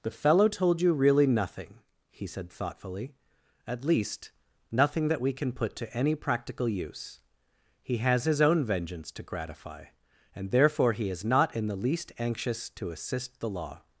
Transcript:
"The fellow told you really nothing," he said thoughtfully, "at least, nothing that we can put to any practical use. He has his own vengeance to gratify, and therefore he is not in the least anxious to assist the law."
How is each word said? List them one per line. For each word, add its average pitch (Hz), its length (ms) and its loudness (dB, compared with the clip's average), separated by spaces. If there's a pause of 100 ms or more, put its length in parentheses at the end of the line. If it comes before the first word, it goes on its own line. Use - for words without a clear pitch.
"The 113 80 -4
fellow 180 360 4
told 180 340 2
you 175 120 4
really 139 340 6
nothing," 101 520 -2 (300)
he - 160 -8
said 90 240 -8
thoughtfully, 98 640 -8 (540)
"at 120 180 -8
least, 143 460 -2 (400)
nothing 147 380 2
that 156 120 0
we 135 100 0
can 131 200 -4
put 120 240 -4
to - 200 -10
any 143 200 2
practical 123 520 -4
use. - 540 -6 (640)
He 123 140 -2
has 123 260 2
his 151 180 2
own 156 220 4
vengeance 87 480 -4
to - 120 -12
gratify, 78 600 -8 (500)
and 98 160 -6
therefore 127 420 4
he 101 160 -2
is 90 140 -6
not 127 320 2
in 110 120 -2
the 104 80 -2
least 123 420 -4
anxious 120 540 -4
to - 180 -6
assist 127 500 -8
the 117 100 -4
law." 87 340 -8 (160)